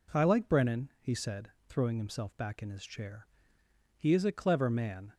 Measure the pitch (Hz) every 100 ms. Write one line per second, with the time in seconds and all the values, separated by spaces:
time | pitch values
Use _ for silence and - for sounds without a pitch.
0 | _ 156 160 226 - 147 123 117 139 _
1 | - 120 - 101 107 _ _ - 120 117
2 | 104 - 104 - 107 - 104 98 - -
3 | 104 104 - _ _ _ _ _ _ _
4 | 151 180 202 185 190 165 127 117 113 95
5 | 101